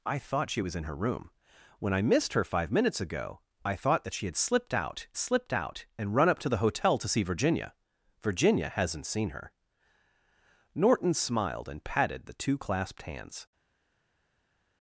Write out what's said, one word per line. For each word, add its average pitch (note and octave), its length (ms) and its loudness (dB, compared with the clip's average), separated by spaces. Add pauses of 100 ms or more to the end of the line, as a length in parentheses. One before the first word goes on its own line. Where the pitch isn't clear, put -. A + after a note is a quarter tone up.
"I C3+ 140 -2
thought D3 300 -2
she - 120 -2
was F2 160 -2
in D#2+ 100 -4
her D2 100 -6
room; F#2+ 360 -4 (480)
when G2+ 140 0
I F#2+ 80 2
missed G#3 320 2
her G#2+ 120 2
five E2+ 260 -2
minutes G#3 300 0
ago C2+ 400 -6 (240)
I G2+ 100 0
thought C#3+ 300 0
that - 80 -6
she - 140 -6
had E2+ 100 -4
slipped - 360 0
out F2+ 340 -4 (100)
slipped - 360 -2
out - 340 -4 (120)
and G2+ 160 -2
run D3 140 6
up F3 120 2
to - 80 -2
the A#2+ 100 2
hotel A2 400 2
to - 100 -4
see A2 140 2
Virginia. F#2 520 0 (460)
Virginia G#2+ 480 4
hasn't D#2 380 -2
seen G#2+ 240 -2
her." - 220 -12 (1200)
Norton F3+ 400 4
smiled F2 540 -2
and D2 140 -10
patted C#2 440 0
the - 80 -14
two C#3 240 -2
clasped - 440 -4
hands. - 440 -12 (1400)